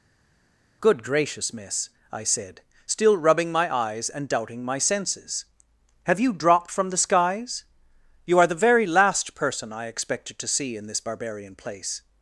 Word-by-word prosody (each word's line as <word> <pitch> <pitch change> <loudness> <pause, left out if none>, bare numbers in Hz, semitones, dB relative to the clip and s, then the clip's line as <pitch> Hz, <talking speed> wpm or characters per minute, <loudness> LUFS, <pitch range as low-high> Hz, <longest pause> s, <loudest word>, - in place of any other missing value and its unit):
"Good 220 -1 +3
gracious, 145 +1 -1
miss," 100 -5 -5 0.2
I - - -10
said, - - -1 0.2
still 215 -1 +4
rubbing 165 +1 +3
my 165 +2 +1
eyes 110 +1 -2
and 145 -2 -9
doubting 115 +2 -4
my 130 +2 -3
senses, 195 +6 -1 0.6
"have 180 +6 +2
you 260 -1 +3
dropped 170 0 +3
from 190 -1 -2
the 185 0 +4
skies? 195 +6 +1 0.6
You 175 +1 +3
are 175 -1 +8
the 175 -1 -5
very 235 -1 +6
last 190 +3 +4
person 130 -6 -4
I 115 +1 -8
expected 115 - -6
to - - -8
see 130 -6 0
in 105 0 -12
this 110 0 -3
barbarian 105 -4 -9
place." 95 -2 -8
160 Hz, 160 wpm, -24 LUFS, 115-185 Hz, 0.6 s, are